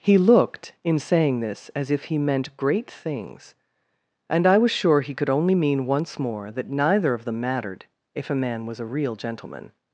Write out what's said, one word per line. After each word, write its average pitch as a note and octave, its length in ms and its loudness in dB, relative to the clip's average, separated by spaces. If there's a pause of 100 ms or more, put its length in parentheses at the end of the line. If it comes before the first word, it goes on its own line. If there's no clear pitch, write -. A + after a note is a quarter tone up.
He G3+ 140 6
looked, F#3 560 4 (100)
in E3 140 2
saying C#3+ 440 2
this, A2 340 -6
as C#3+ 160 -2
if C#3+ 140 -2
he D#3+ 120 -2
meant C#3 400 -2
great D3+ 320 -2
things, - 640 -10 (720)
and F3 200 2
I F#3+ 100 6
was A3+ 140 4
sure D3+ 300 4
he C#3 120 -8
could C#3 160 -2
only D#3+ 240 2
mean C#3+ 320 2
once C#3 320 -2
more G#2+ 320 -6
that A#2+ 200 -8
neither D3 440 2
of A2+ 100 -4
them A2+ 160 -4
mattered A#2 460 -6 (300)
if C#3 160 -8
a C#3+ 40 0
man A#2+ 300 -4
was A2+ 140 -8
a A#2 60 -6
real B2 320 -4
gentleman. F2 580 -10 (200)